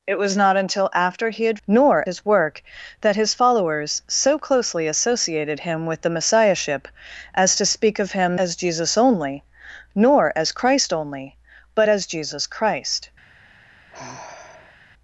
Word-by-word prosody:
It 195 Hz, -, -1 dB
was 200 Hz, -1 st, -1 dB
not 195 Hz, -1 st, +4 dB
until 195 Hz, 0 st, -1 dB
after 180 Hz, +6 st, 0 dB
He 225 Hz, +1 st, -7 dB
had 225 Hz, -2 st, -1 dB
nor 255 Hz, +8 st, +4 dB
His 180 Hz, -2 st, -8 dB
work 195 Hz, -9 st, +1 dB, 0.4 s
that 215 Hz, -1 st, +1 dB
His 215 Hz, -1 st, +2 dB
followers 175 Hz, -, +1 dB
so 280 Hz, +3 st, +2 dB
closely 235 Hz, -, -1 dB
associated 155 Hz, -, -1 dB
Him 165 Hz, -1 st, -6 dB
with 160 Hz, -1 st, -5 dB
the 175 Hz, -, -2 dB
Messiahship 170 Hz, -4 st, +1 dB, 0.5 s
as 190 Hz, -1 st, +4 dB
to 205 Hz, -, +1 dB
speak 210 Hz, +3 st, +1 dB
of 200 Hz, -1 st, -3 dB
Him 180 Hz, -1 st, 0 dB
as 180 Hz, -3 st, -2 dB
Jesus 170 Hz, 0 st, -1 dB
only, 160 Hz, -, +1 dB, 0.5 s
nor 255 Hz, +8 st, +4 dB
as 160 Hz, 0 st, 0 dB
Christ 255 Hz, -3 st, +1 dB
only, 140 Hz, -4 st, -7 dB, 0.4 s
but 215 Hz, -1 st, +2 dB
as 205 Hz, -4 st, +1 dB
Jesus 150 Hz, -4 st, -5 dB
Christ. -, -, -3 dB
190 Hz, 145 wpm, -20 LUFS, 160-220 Hz, 0.5 s, not